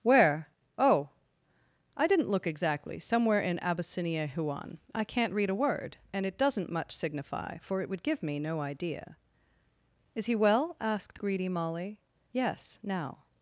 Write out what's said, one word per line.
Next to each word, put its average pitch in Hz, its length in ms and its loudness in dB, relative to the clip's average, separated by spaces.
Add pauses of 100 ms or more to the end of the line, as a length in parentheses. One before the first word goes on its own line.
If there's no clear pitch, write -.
"Where? 170 460 6 (280)
Oh, 180 320 4 (840)
I 320 120 2
didn't 359 220 4
look 190 180 0
exactly 156 500 -2
somewhere 220 440 2
in 175 180 -2
Abyssinia 170 680 -2
Huon. 147 520 -4 (160)
I 220 80 -2
can't 233 300 -2
read 202 160 0
a 190 60 0
word, 214 420 -2 (140)
and 190 140 -2
it 190 120 -6
doesn't 262 340 0
much 165 240 -4
signify, - 640 -6
for 190 240 -4
it 143 80 -6
would 185 120 -6
give 302 200 -2
me 147 180 -2
no 156 220 -2
idea." 143 540 -6 (1000)
"Is 214 100 -4
he 233 100 2
well?" 220 440 4
asked 214 400 -4
greedy 190 300 -2
Molly. 175 500 -4 (340)
"Yes, - 520 -4
now. 180 400 -4 (180)